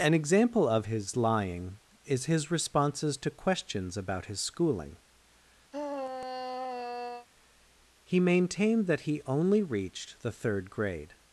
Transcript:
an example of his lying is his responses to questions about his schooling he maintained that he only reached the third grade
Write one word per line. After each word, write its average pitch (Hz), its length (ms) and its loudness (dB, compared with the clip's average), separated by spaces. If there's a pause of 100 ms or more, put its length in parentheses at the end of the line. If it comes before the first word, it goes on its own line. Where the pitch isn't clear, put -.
an 156 140 6
example 190 520 4
of 110 200 4
his 107 320 -2
lying 98 640 0 (260)
is 131 220 -2
his 160 260 0
responses 147 640 0
to - 140 -4
questions 98 680 -4
about 95 300 -6
his 101 140 -8
schooling 90 580 -2 (3000)
he 180 160 2
maintained 180 680 2
that 156 140 2
he 151 260 -4
only 180 380 4
reached 104 580 -6
the 113 120 -4
third 98 380 -2
grade 87 440 -4 (180)